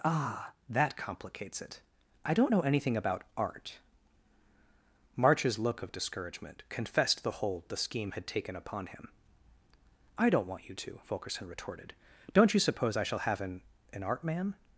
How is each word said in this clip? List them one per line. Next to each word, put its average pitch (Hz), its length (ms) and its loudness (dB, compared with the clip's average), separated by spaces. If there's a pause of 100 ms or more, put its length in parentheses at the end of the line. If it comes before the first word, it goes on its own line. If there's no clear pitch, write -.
"Ah, 139 500 0 (140)
that 131 300 2
complicates - 640 -8
it! - 200 -14 (440)
I 156 80 2
don't 233 200 6
know 202 100 8
anything 139 360 4
about 95 280 0 (120)
art." - 440 -4 (1400)
March's 127 420 4
look 113 240 -2
of 92 80 -8
discouragement - 800 -10
confessed - 560 0
the - 180 -2
hold 92 260 -4
the 104 80 -6
scheme 107 360 -4
had - 120 -8
taken 98 300 -4
upon 92 320 -8
him. - 240 -16 (1040)
"I 240 120 4
don't 120 180 4
want 92 220 -10
you 98 80 -12
to!" - 260 -10
Fulkerson - 460 -6
retorted. - 460 -10 (380)
"Don't 214 220 8
you 202 60 6
suppose 117 340 2
I 107 80 2
shall - 240 -2
have 104 140 0
an 92 200 -6 (320)
an 98 120 -8
art 117 180 -2
man?" 175 320 -2 (220)